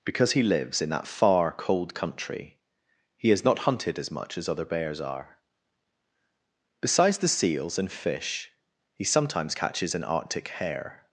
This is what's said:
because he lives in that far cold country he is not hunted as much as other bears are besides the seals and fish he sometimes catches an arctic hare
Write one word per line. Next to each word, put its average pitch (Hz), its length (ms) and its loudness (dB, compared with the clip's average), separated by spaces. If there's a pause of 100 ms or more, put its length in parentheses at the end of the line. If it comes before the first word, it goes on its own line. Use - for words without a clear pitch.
because - 280 2
he 135 120 4
lives 78 380 0
in 78 80 -2
that 78 180 -4
far 90 440 4
cold 90 420 -2
country - 640 -6 (600)
he 110 140 4
is 98 140 4
not 131 140 6
hunted 113 400 0
as 73 100 -6
much - 280 -8
as 85 120 -6
other 80 160 -4
bears 80 340 -4
are 67 380 -8 (1400)
besides 185 380 4
the 185 80 0
seals 80 500 0
and 95 140 -2
fish - 600 -4 (440)
he - 80 -8
sometimes 113 500 0
catches - 440 -4
an 85 100 -4
arctic - 420 -4
hare - 680 -8